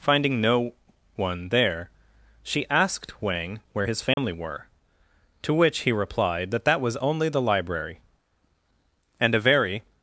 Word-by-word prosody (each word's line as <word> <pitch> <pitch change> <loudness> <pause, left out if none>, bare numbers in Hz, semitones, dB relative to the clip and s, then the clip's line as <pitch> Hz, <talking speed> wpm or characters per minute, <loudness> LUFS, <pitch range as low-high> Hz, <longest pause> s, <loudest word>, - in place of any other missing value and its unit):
Finding 145 -4 +3
no 120 +2 +2 0.4
One 90 -1 -4
there, 95 -8 +2 0.5
she - - -2
asked - - +1
Wang 95 +1 -4
where 100 -1 -1
his 110 +1 -2
family 130 -3 0
were; 85 -1 -10 0.7
to 150 - 0
which 165 -1 +4
he 125 - +1
replied 95 -3 -2
that 115 - -1
that 150 -1 +4
was 120 -2 -1
only 160 +4 0
the 140 -3 0
library. 95 -7 -2 1.2
"And 115 -1 +3
a 110 - +4
very 115 -5 +4
115 Hz, 145 wpm, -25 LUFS, 95-135 Hz, 1.2 s, which